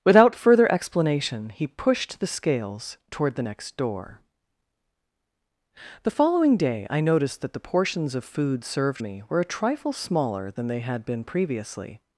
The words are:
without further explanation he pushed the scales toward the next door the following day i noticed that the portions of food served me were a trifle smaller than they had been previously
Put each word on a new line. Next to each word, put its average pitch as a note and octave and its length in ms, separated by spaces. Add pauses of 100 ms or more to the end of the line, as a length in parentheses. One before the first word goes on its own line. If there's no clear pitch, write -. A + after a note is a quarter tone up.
without A3 300
further A#3 380
explanation D3 760
he D3 180
pushed - 520
the F#3+ 80
scales A2+ 720 (140)
toward C#3+ 240
the C3 80
next - 360
door G#2+ 440 (1800)
the A3 100
following D#4 420
day A#2+ 320
i D3 120
noticed D#3 400
that C3 120
the B2+ 80
portions E3+ 540
of B2+ 100
food C3+ 380
served C#3 400
me G2+ 300
were E3 120
a F3 60
trifle C#4 460
smaller A2+ 580
than A#2+ 180
they A#2+ 120
had A#2+ 260
been A#2 180
previously A2+ 760 (180)